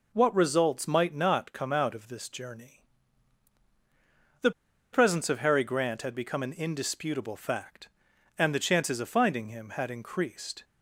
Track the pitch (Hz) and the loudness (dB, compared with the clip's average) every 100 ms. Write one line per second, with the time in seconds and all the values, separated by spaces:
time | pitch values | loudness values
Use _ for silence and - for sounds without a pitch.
0 | _ 208 240 196 160 151 165 127 - 160 | _ 2 4 6 4 4 2 0 2 2
1 | 175 147 180 143 - - 131 147 127 110 | 2 0 2 2 -2 -8 -2 0 0 -2
2 | 110 120 - - 127 117 127 _ _ _ | -12 -12 -12 -12 -12 -14 -18 _ _ _
3 | _ _ _ _ _ _ _ _ _ _ | _ _ _ _ _ _ _ _ _ _
4 | _ _ _ _ 247 - _ _ _ - | _ _ _ _ 0 0 _ _ _ 4
5 | 233 170 - 123 147 143 117 131 127 113 | 4 4 -2 0 4 4 2 -2 -2 -4
6 | 131 120 120 139 127 165 160 147 131 - | -6 -8 -6 -4 -4 -4 -6 -4 -6 -6
7 | 156 143 110 101 - 113 - _ - _ | -4 -4 -6 -8 -4 -4 -6 _ -20 _
8 | _ _ _ - 160 139 - 180 151 120 | _ _ _ -2 0 0 2 2 2 -4
9 | 117 226 240 127 107 117 107 120 123 120 | 0 2 2 0 -8 -12 -10 -6 -6 -6
10 | 113 - 156 - - - _ _ | -8 -4 -4 -6 -14 -14 _ _